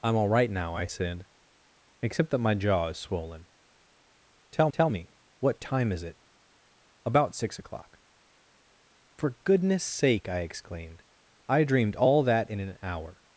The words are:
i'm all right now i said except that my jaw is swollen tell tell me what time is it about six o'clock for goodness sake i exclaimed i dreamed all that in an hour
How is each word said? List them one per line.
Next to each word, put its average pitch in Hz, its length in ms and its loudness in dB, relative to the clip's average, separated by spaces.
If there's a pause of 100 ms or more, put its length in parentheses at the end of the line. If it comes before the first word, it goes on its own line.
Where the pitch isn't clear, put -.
i'm 113 120 2
all 107 140 2
right 117 200 4
now 87 240 -4
i 87 140 -4
said 87 420 -6 (720)
except 139 300 -2
that 120 160 0
my 107 80 4
jaw 95 320 2
is 82 100 -8
swollen 82 500 -8 (1040)
tell 156 200 4
tell 165 160 4
me 90 280 -4 (220)
what 127 220 0
time 123 320 0
is 82 100 -4
it 82 160 -12 (880)
about 143 300 0
six - 240 -6
o'clock - 400 -16 (1160)
for 135 280 -2
goodness 190 400 2
sake 120 440 0
i 90 120 -2
exclaimed 82 640 -12 (440)
i 147 160 2
dreamed 123 300 2
all 135 300 4
that 113 260 2
in 104 100 -4
an 95 220 -8
hour 85 400 -8 (140)